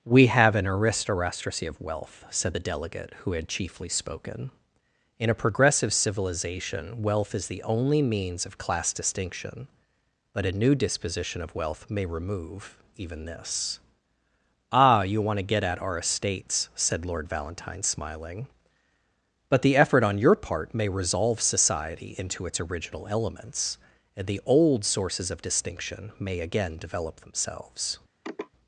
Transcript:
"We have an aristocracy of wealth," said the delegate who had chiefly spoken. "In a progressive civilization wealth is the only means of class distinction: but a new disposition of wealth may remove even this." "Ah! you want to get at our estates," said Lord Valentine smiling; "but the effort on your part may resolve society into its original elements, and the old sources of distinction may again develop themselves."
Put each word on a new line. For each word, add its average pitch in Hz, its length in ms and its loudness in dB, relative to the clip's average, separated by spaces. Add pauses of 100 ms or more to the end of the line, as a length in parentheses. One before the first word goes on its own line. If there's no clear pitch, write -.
"We 127 220 10
have 113 280 8
an 98 100 2
aristocracy 98 1000 0
of 78 120 -10
wealth," - 520 -10
said 92 240 -2
the - 60 -2
delegate 85 640 -6
who 95 120 -4
had 82 160 -4
chiefly 90 400 -8
spoken. - 640 -6 (680)
"In 113 100 0
a 113 60 2
progressive 127 580 4
civilization 95 1080 -4
wealth 104 320 0
is 98 120 -4
the 95 160 -8
only 131 380 2
means 98 440 0
of - 120 -16
class - 360 -2
distinction: - 760 -6 (640)
but 98 140 -4
a 92 80 0
new 113 200 4
disposition 87 680 -2
of 85 120 -10
wealth 78 380 -4
may 101 140 -2
remove 87 760 -8 (180)
even 80 280 -10
this." - 540 -8 (920)
"Ah! 123 300 8
you 101 220 0
want 104 160 0
to 98 140 -2
get 104 120 2
at 90 160 -2
our 92 160 -4
estates," - 760 -4
said 87 320 -2
Lord 82 200 -4
Valentine 82 560 -8
smiling; 80 680 -6 (1000)
"but 131 140 4
the 139 140 6
effort 143 260 6
on 101 160 2
your 147 160 8
part - 400 -4
may 110 140 0
resolve 95 520 0
society 80 800 0
into 90 260 -6
its - 160 -4
original 87 460 -6
elements, - 720 -4 (360)
and 98 120 -6
the 101 180 -4
old 139 400 6
sources 92 460 -2
of 87 100 -8
distinction - 800 -6
may 95 220 -4
again 85 360 -2
develop 82 440 -6
themselves." - 800 -8 (680)